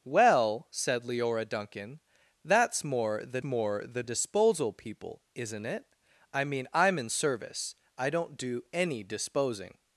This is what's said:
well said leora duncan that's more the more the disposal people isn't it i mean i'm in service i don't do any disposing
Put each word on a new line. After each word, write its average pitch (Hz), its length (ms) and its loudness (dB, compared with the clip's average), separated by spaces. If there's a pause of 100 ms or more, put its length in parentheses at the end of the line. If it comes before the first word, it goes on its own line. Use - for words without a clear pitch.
well 139 680 6
said 123 320 -2
leora 117 440 -2
duncan 104 540 -8 (420)
that's 208 400 2
more 113 400 0
the 127 200 -6
more 113 420 0
the 120 160 -6
disposal 147 720 2
people - 480 -14 (140)
isn't 107 300 -8
it 185 220 -6 (460)
i 139 120 0
mean 139 280 -4
i'm 180 260 4
in 113 100 -4
service - 680 -4 (240)
i 131 120 -2
don't 165 260 -4
do 123 260 -4 (100)
any 170 300 -2
disposing 104 760 -4 (180)